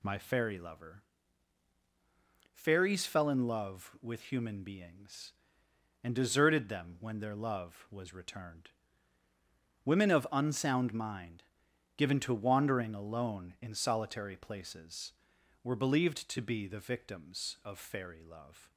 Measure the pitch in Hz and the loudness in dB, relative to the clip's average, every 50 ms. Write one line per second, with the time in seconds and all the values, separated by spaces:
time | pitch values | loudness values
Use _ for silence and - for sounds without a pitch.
0 | - 101 98 98 - - 131 123 117 110 101 90 85 85 80 76 82 80 87 101 | -2 -2 -4 -4 -2 0 0 2 2 0 -4 -6 -8 -12 -12 -14 -16 -18 -18 -20
1 | _ _ _ _ _ _ _ _ _ _ _ _ _ _ _ _ _ _ _ _ | _ _ _ _ _ _ _ _ _ _ _ _ _ _ _ _ _ _ _ _
2 | _ _ _ _ _ _ _ _ _ _ _ - - 160 156 170 185 196 202 180 | _ _ _ _ _ _ _ _ _ _ _ -2 4 4 6 6 6 4 2 0
3 | - - - 156 151 147 139 131 123 117 113 110 104 98 95 92 - - - - | -2 2 2 4 4 4 4 2 2 2 0 -2 -2 -6 -8 -10 -14 -18 -18 -12
4 | - 117 117 110 - - 135 127 117 113 104 98 92 101 98 92 87 85 87 98 | -8 -8 -8 -8 -6 -4 -4 -2 -2 -4 -6 -8 -8 -10 -10 -12 -14 -16 -18 -20
5 | 101 - - - - - _ _ _ _ _ _ _ _ _ _ _ _ _ _ | -20 -18 -16 -16 -16 -18 _ _ _ _ _ _ _ _ _ _ _ _ _ _
6 | - 123 120 123 131 117 117 139 147 156 156 147 110 101 110 92 85 87 87 87 | -4 -2 2 2 2 4 6 6 8 8 6 4 0 -2 -8 -8 -8 -12 -12 -10
7 | 110 110 110 107 107 107 104 104 110 113 107 95 87 85 - - - _ 104 98 | -8 -8 -6 -6 -6 -6 -6 -4 -4 -4 -4 -4 -6 -8 -14 -20 -20 _ -14 -12
8 | 92 85 90 92 87 - - 101 92 87 82 82 - - _ _ _ _ _ _ | -12 -12 -14 -14 -14 -12 -12 -12 -12 -14 -16 -18 -20 -20 _ _ _ _ _ _
9 | _ _ _ _ _ _ _ _ _ _ _ _ _ _ _ _ _ 135 156 190 | _ _ _ _ _ _ _ _ _ _ _ _ _ _ _ _ _ 4 6 6
10 | 214 202 175 147 135 - 143 139 147 151 143 - - 147 131 127 127 120 104 113 | 8 8 6 6 4 4 2 2 2 2 2 0 0 2 2 4 2 2 0 -2
11 | 110 107 104 95 87 85 85 85 _ _ _ _ _ _ _ _ _ _ _ - | -4 -4 -6 -8 -10 -14 -18 -20 _ _ _ _ _ _ _ _ _ _ _ 2
12 | 147 135 143 135 - - 123 107 104 127 127 135 143 139 135 123 117 110 107 101 | 4 4 4 2 2 0 0 2 6 6 6 8 8 6 4 4 2 -2 -4 -6
13 | 101 104 110 120 123 113 104 98 90 90 90 _ - 113 107 - - 127 113 110 | -6 -2 0 0 0 0 -2 -4 -8 -12 -14 _ -12 -8 -6 -2 2 2 2 2
14 | 110 107 - 113 104 101 95 92 - - 107 98 87 - - 82 80 82 - - | 0 -2 -6 -8 -6 -8 -8 -12 -10 -10 -10 -10 -10 -12 -14 -14 -16 -14 -12 -12
15 | - - _ _ _ _ _ _ _ _ _ _ _ 120 127 104 131 131 139 156 | -12 -12 _ _ _ _ _ _ _ _ _ _ _ -4 0 2 2 4 6 6
16 | 175 170 147 - - - - 131 110 101 117 107 101 95 110 104 - - 127 120 | 4 4 0 -2 -10 -6 -6 -6 -2 -2 -2 -2 -2 -6 -8 -10 -4 -4 -6 -6
17 | - - 104 87 76 82 92 - - - - - _ 104 101 - - - - 101 | -4 -12 -12 -12 -12 -12 -10 -8 -6 -6 -8 -10 _ -14 -12 -12 -12 -10 -8 -8
18 | 92 90 85 80 82 82 82 80 71 69 82 - - - _ | -8 -10 -12 -16 -18 -16 -16 -18 -18 -20 -20 -20 -20 -20 _